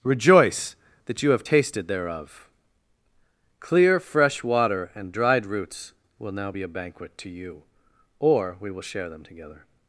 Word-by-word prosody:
Rejoice 140 +8 +5 0.3
that - - -7
you 145 - +1
have - - +2
tasted 125 - 0
thereof. 85 -6 -8 1.1
Clear 180 +2 +4
fresh 145 -6 0
water 115 -7 -1
and 95 -3 -13
dried 120 +3 +1
roots 100 -2 -9 0.3
will 105 -2 -10
now 100 0 -8
be 100 0 -11
a 95 - -8
banquet 90 0 -13
to 95 - -14
you, 90 0 -15 0.6
or 95 - +1
we 100 -1 -10
will 95 0 -12
share 85 - -9
them 80 -1 -18
together. 75 -2 -21
100 Hz, 150 wpm, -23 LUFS, 90-130 Hz, 1.1 s, Rejoice